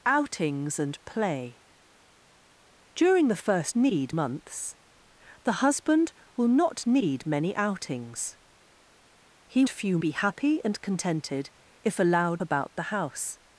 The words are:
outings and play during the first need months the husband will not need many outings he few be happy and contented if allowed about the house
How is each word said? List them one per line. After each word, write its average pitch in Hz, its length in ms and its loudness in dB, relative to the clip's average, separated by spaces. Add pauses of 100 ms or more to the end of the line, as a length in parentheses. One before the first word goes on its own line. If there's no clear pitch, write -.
outings 160 720 0
and 143 260 -4
play 139 560 -4 (1300)
during 349 320 6
the 214 80 4
first 180 420 0
need 220 380 2
months - 680 -4 (680)
the 226 200 0
husband 311 480 2 (240)
will 240 120 2
not 294 380 2
need 226 380 2
many 151 320 0
outings 131 800 -6 (1080)
he 262 220 2
few 185 300 -2
be 165 140 0
happy 285 520 -2
and 208 200 -2
contented 160 680 -4 (340)
if - 160 -2
allowed 175 420 2
about 147 340 -2
the 165 140 -6
house - 500 -6 (180)